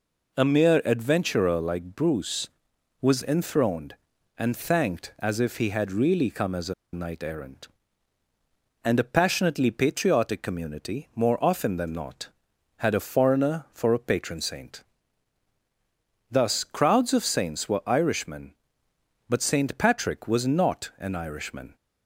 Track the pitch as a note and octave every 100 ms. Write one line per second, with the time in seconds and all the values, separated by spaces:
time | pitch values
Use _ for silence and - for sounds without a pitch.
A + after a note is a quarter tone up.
0 | _ _ _ - C3+ C#3+ E3 D#3+ - A#2
1 | A2+ E3 - A#2 F#2 E2+ E2 F2 F2+ -
2 | E3 A#2+ - - - _ _ _ _ _
3 | C3 C3 - D#3+ - D#3 A#2 E2 D2 -
4 | _ _ _ - A#2 A#2 - E3+ B2 E2+
5 | - - G#2 A2 A#2+ - A2+ G#2+ G2+ F#2+
6 | C#3+ F#3 A#2 - G2 F2+ E2+ F2+ _ F2
7 | E2+ E2 D2+ D#2 C2+ C2 - _ _ _
8 | _ _ _ _ _ _ _ _ - A#2+
9 | A#2+ E3 F#3 - F3+ D3 B2 - C3+ -
10 | G3 C#3+ A2 G#2 - E2+ E2 D2 - A#2
11 | - - A#2 A#2 D#3+ F3+ A#2+ F2+ E2 D#2+
12 | C#2 - - _ _ _ _ _ A2+ G2+
13 | - C3+ C3 C3+ C#3 D#3+ - - A#2 A#2+
14 | - F#2 - E2 - C#2+ B1+ - _ _
15 | _ _ _ _ _ _ _ _ _ _
16 | _ _ _ B2+ A2+ - - - D3+ A3+
17 | A#3+ - - - F2 D2+ - G2+ - B2+
18 | E3 - - D2 C#2+ _ _ _ _ _
19 | _ _ _ A#2+ - D3 C#3 - - -
20 | - D#2 - A#2 B2+ D#3 E3 - - _
21 | G2 F#2 D#2+ D2 - C#2+ B1+ _ _ _